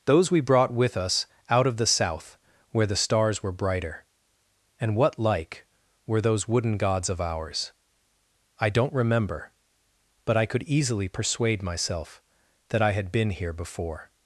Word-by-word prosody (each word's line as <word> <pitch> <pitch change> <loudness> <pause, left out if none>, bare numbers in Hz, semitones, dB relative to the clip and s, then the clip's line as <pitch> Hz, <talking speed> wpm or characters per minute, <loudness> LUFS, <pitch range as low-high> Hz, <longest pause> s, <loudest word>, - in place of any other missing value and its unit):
Those 160 +6 +6
we 170 -2 +5
brought 130 -1 +5
with 120 +1 +1
us 90 0 +1 0.2
out 125 +3 +5
of 125 -4 -1
the 115 - 0
south 95 - +2 0.3
where 110 -2 +2
the 105 - -3
stars 110 +1 +2
were 100 -3 -4
brighter. 90 -4 -4 0.7
And 110 -2 -1
what 135 +2 +3
like 105 -7 -2 0.4
were 110 -1 +1
those 110 -4 +1
wooden 115 -2 +1
gods 95 -3 0
of 95 -3 -4
ours? 80 -3 -4 0.9
I 110 - +2
don't 120 +7 +1
remember.... 115 -5 0 0.7
But 115 - +2
I 110 - +4
could 125 +4 -3
easily 125 -9 0
persuade 110 +1 -1
myself 85 -1 -4 0.5
that 115 - 0
I 105 -1 +4
had 100 -3 -4
been 110 0 +1
here 85 -2 -6
before." 85 -1 -9
110 Hz, 160 wpm, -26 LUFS, 95-120 Hz, 0.9 s, Those